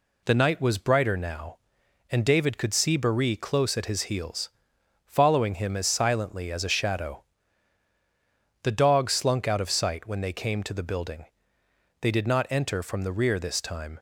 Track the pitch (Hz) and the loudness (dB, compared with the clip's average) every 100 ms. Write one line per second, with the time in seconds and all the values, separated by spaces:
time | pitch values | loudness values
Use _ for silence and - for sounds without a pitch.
0 | _ _ - 120 139 165 127 104 - 135 | _ _ 0 4 4 2 0 0 2 4
1 | 120 92 85 80 80 - _ _ _ _ | 4 0 -4 -8 -12 -16 _ _ _ _
2 | _ 123 113 156 147 120 113 - - 160 | _ 0 4 4 2 -2 -2 0 0 2
3 | 120 113 131 107 - 143 131 - 101 101 | 2 2 0 -2 0 0 0 -2 -4 -6
4 | - 98 82 - - _ _ _ _ _ | -4 -4 -4 -8 -10 _ _ _ _ _
5 | _ - 147 151 107 90 101 98 95 - | _ 4 4 4 0 -2 -4 -2 -2 0
6 | 113 117 101 95 87 85 92 - 104 92 | 0 0 -4 -8 -8 -6 -2 -2 -2 -2
7 | 78 67 _ _ _ _ _ _ _ _ | -6 -10 _ _ _ _ _ _ _ _
8 | _ _ _ _ _ _ 127 110 143 143 | _ _ _ _ _ _ -2 4 6 6
9 | 127 - 135 127 113 104 92 - 98 82 | 4 0 2 0 0 0 0 0 -2 -4
10 | - 101 95 - 113 104 101 98 87 92 | -6 -4 -4 -4 -4 -4 -4 -6 -4 -4
11 | 87 80 - _ _ _ _ _ _ _ | -4 -10 -16 _ _ _ _ _ _ _
12 | 117 110 107 127 - 135 143 95 87 104 | 0 2 2 0 2 -2 0 -4 -4 -4
13 | 95 95 127 98 87 - - 82 78 80 | -2 0 0 0 -2 -6 -6 -8 -10 -10